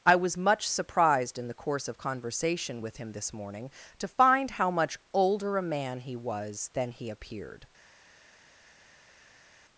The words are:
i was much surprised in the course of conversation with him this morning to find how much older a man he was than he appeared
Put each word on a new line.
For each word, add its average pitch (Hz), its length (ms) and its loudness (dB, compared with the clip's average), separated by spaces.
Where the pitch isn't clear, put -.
i 180 120 10
was 180 200 0
much 190 320 2
surprised 151 680 2
in 123 100 -8
the 120 60 -8
course 143 340 -4
of 120 120 -8
conversation 131 840 -4
with 110 180 -8
him 110 160 -10
this 107 200 -8
morning 104 380 -10
to - 100 -4
find 262 440 4
how 185 180 2
much 165 300 0
older 196 460 2
a 190 40 0
man 135 400 -4
he 127 140 -8
was 107 580 -6
than 123 180 -2
he 120 180 -8
appeared 104 580 -12